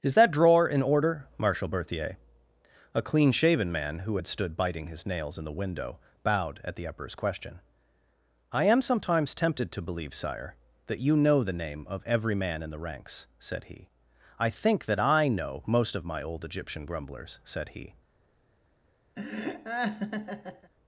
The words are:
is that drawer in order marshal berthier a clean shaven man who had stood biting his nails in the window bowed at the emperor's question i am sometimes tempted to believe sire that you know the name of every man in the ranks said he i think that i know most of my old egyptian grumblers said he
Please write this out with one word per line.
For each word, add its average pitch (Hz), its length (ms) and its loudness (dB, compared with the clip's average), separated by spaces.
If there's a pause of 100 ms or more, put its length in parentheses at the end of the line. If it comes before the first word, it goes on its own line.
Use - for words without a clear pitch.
is 139 120 0
that 220 160 8
drawer 165 360 8
in 143 140 2
order 147 460 2 (100)
marshal 98 300 2
berthier 85 500 -2 (800)
a 117 80 2
clean 151 280 6
shaven 127 400 4
man 78 280 -2
who 98 180 -2
had 90 120 -2
stood 87 280 -2
biting 85 320 -2
his 80 180 -12
nails 82 320 -4
in 80 60 -8
the 78 160 -6
window 80 400 -6 (240)
bowed 95 400 0
at - 140 -8
the 85 100 -6
emperor's 73 280 -10
question - 440 -6 (920)
i 131 100 2
am 226 180 6
sometimes 175 540 2
tempted 151 380 -2
to 101 80 -4
believe 85 340 -6
sire 65 400 -6 (320)
that 98 140 -4
you 147 160 4
know 147 260 6
the 95 80 0
name 78 380 -6
of 95 160 -6
every 113 280 2
man 87 300 -2
in 78 60 -6
the 78 100 -8
ranks 78 480 -10 (120)
said - 260 -8
he - 240 -18 (500)
i 117 120 2
think - 340 2
that 104 160 2
i 147 260 4
know 76 400 -2
most 117 300 2
of 85 80 -6
my 78 180 -6
old 82 220 -6
egyptian 78 400 -8
grumblers 71 580 -10
said - 260 -6
he - 260 -16 (3000)